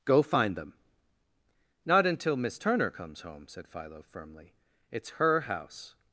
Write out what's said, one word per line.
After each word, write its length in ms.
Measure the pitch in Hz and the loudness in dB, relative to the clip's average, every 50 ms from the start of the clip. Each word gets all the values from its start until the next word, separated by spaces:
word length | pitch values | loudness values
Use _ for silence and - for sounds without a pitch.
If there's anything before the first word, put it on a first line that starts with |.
| _ | _
Go 160 | - 131 147 | 6 6 6
find 340 | 147 - - 135 113 104 90 | 6 4 2 2 2 0 -2
them." 180 | 85 78 73 - _ _ _ _ _ _ _ _ _ _ _ _ _ _ _ _ _ _ _ _ _ _ | -6 -8 -12 -16 _ _ _ _ _ _ _ _ _ _ _ _ _ _ _ _ _ _ _ _ _ _
"Not 200 | 156 175 196 190 | 4 6 6 6
until 300 | 185 170 - - 160 147 | 4 0 2 0 0 0
Miss 240 | 127 123 113 - | 2 0 -4 -4
Turner 340 | - - 208 240 233 131 92 | -2 0 0 2 2 0 -2
comes 300 | - - 90 80 76 - | -2 -8 -12 -12 -12 -14
home," 260 | - 85 76 73 76 | -14 -14 -14 -14 -16
said 200 | - - 92 82 | -16 -16 -16 -16
Philo 360 | _ - 87 78 78 78 78 76 | _ -12 -12 -10 -10 -14 -16 -18
firmly. 500 | _ - 87 78 78 78 78 78 85 _ _ _ _ _ _ _ _ | _ -14 -14 -14 -14 -18 -20 -20 -20 _ _ _ _ _ _ _ _
"It's 200 | - 113 - - | -10 -10 -10 -10
her 300 | - - 156 160 156 160 | -4 0 2 2 2 2
house." 540 | 135 - 101 82 73 - - - - - _ _ _ _ | 0 -2 -6 -6 -6 -12 -18 -20 -20 -20 _ _ _ _